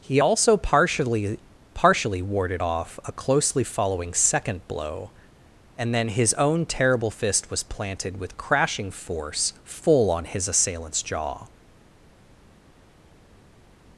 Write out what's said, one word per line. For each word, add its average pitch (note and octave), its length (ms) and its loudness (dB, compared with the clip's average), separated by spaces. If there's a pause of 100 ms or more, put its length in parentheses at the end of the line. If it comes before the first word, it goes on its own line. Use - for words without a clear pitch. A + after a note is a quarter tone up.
He C3+ 180 0
also G3+ 380 4
partially B2 840 2 (340)
partially A#2+ 500 4
warded F#2 400 -2
off E2 460 -2
a - 60 -8
closely C3+ 520 0
following F#2 480 -2
second - 560 0
blow, E2 420 -8 (640)
and A#2 200 -2
then A2+ 140 0
his G#2+ 260 2
own D#3 320 2
terrible B2+ 440 2
fist - 400 -2
was - 140 -4
planted G2 540 -6
with F#2 200 -10
crashing C#3 540 -2
force - 600 -6 (100)
full B2+ 480 4
on E2 140 0
his - 240 -4
assailant's E2 520 -2
jaw. D2+ 460 -6 (2500)